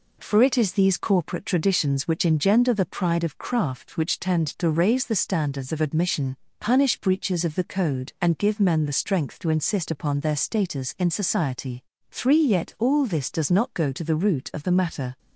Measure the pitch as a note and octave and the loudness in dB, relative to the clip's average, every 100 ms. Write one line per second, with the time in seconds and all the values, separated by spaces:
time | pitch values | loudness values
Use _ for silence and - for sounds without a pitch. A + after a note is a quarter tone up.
0 | _ _ - G#3 C4 - G#3 - F#3+ - | _ _ 0 4 4 4 0 2 2 2
1 | - F#3+ - E3+ - E3+ G3 F#3+ C#3+ C#3 | 0 0 0 -8 -2 0 0 0 0 -2
2 | - D#3+ E3+ D#3 F#3+ A3 B3 G#3 F3+ - | -2 0 2 2 4 4 4 0 -2 0
3 | F3+ E3+ E3 - - A#3+ D3+ C3 - - | 0 0 -2 -6 -4 -2 -2 -4 -8 -4
4 | D#3+ - F#3 F3 D#3 - E3+ D#3 F#3 B3+ | -4 -2 0 0 0 0 0 2 2 0
5 | - G#3 - E3+ C#3+ C3+ C3+ D3+ D3+ D#3 | -2 -4 -2 -2 -2 -4 -4 -2 0 0
6 | F3+ - C3+ C3 - _ - C4 C#4 - | -2 -2 -4 -6 -16 _ 0 2 2 0
7 | F#3+ F#3 - F3 E3 D#3 F3+ F#3+ E3 C3 | 0 -2 0 -2 0 -2 -4 -2 0 -2
8 | B2+ _ F3 D#3+ G#3 G#3 F#3+ D#3+ D3 - | -6 _ 0 2 0 2 2 2 0 -4
9 | - F#3+ C#3+ - D#3+ D#3+ - G3 - D#3 | -2 -2 -2 -4 -2 0 0 -4 -4 -4
10 | D3 C#3+ D3+ D3+ - A3 F#3+ C3+ C3 - | -2 -2 -2 -2 -2 -2 -2 -4 -6 -2
11 | F3 - G3+ G#3 C#3+ B2 C3 B2 _ _ | -2 -2 -2 0 -2 -2 -6 -8 _ _
12 | _ - B3+ D#4 D4 F#3 - - B3 D4 | _ -4 2 4 4 2 -2 -2 0 2
13 | B3+ E3 - - D3+ F3 - - C#3+ C3+ | 2 -2 -2 -4 2 2 2 -2 -2 -2
14 | D#3 D#3 G3+ C#3 - - F3+ F3+ F3 - | -2 0 2 0 -4 -6 0 0 0 -4
15 | B2+ C3 _ | -6 -8 _